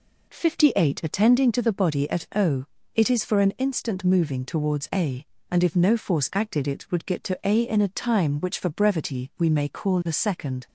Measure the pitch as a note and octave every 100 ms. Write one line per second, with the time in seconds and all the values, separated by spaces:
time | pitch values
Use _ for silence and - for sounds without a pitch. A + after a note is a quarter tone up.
0 | _ _ _ - E4 - D4 - D#3 -
1 | D#3 - A3 B3 C4 B3 A3 G3 F3+ C#3+
2 | C#3+ F3+ - G#3+ F#3 C3+ C3 - - -
3 | A3+ B3 - G3+ G3 - C4+ - - F#3+
4 | F3+ F#3 D#3 C3 B2+ D#3 D3+ D3 - F#3+
5 | D#3+ B2+ - - _ F3+ E3+ F3+ F3+ A3+
6 | - D#3+ - G3 A3 D3+ C#3 C#3 - F3
7 | - F3+ - - G3 A3 A#3 G#3 G3+ -
8 | A#3+ A3 D#3 D3 F3+ - E3+ D#3+ G#3 F3+
9 | - B2+ C3 _ E3+ D3+ C#3+ - G3+ F#3
10 | F3 - A3 F3+ C#3 B2+ -